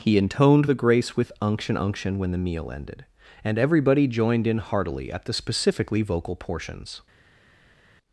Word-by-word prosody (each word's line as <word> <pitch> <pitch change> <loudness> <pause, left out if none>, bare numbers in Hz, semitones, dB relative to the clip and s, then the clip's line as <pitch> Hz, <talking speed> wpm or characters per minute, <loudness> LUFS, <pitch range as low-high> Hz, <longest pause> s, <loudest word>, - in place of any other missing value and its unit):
He 110 -2 +3
intoned 140 +9 +5
the 140 -4 +1
grace 120 0 +2
with 120 -1 -1
unction 105 +1 -2
unction 100 -1 -3
when 95 -1 -3
the 90 - -4
meal 85 -7 -5
ended, 70 +2 -14 0.4
and 110 +1 -2
everybody 140 0 +4
joined 115 -1 0
in 115 0 +1
heartily 65 - -5
at - - -9
the - - -6
specifically 105 +1 -1
vocal 85 -5 -5
portions. - - -10
110 Hz, 155 wpm, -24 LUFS, 95-120 Hz, 0.4 s, intoned